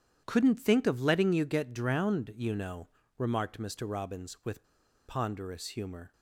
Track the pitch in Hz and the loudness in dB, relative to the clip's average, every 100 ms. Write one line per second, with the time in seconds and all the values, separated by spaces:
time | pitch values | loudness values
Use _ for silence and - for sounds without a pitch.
0 | _ _ - 240 254 233 - 233 226 127 | _ _ 0 4 4 4 4 4 4 2
1 | 139 170 196 170 147 151 131 120 123 139 | 2 4 4 4 2 0 -2 -2 0 2
2 | 202 190 104 104 117 104 95 90 85 _ | 2 0 -4 -4 -2 -2 -4 -8 -12 _
3 | _ - 123 117 104 - 107 - 110 101 | _ -4 0 0 -2 -6 -8 -6 -6 -4
4 | 95 92 90 - 117 - _ _ _ _ | -6 -8 -10 -8 -8 -8 _ _ _ _
5 | - 131 110 101 92 90 - - 98 87 | -8 -4 -4 -4 -8 -8 -8 -6 -6 -8
6 | 87 _ | -14 _